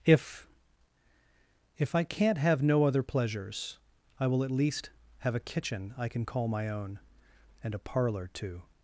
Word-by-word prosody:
If 160 -5 +6 1.3
if 145 - -1
I 170 0 +4
can't 210 +5 +2
have 155 -1 +4
no 150 0 +7
other 135 -1 +4
pleasures, 115 -7 -3 0.4
I 130 - +2
will 130 +1 +3
at 135 - -3
least 140 +2 +1 0.3
have 125 - -1
a - - 0
kitchen 115 - -5
I 120 -1 -2
can 115 0 -3
call 120 0 -2
my 110 -1 -2
own, 105 -1 -6 0.6
and 110 -2 -5
a 105 - -5
parlor 110 -5 -1
too. 90 -4 -8
125 Hz, 165 wpm, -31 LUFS, 105-145 Hz, 1.3 s, no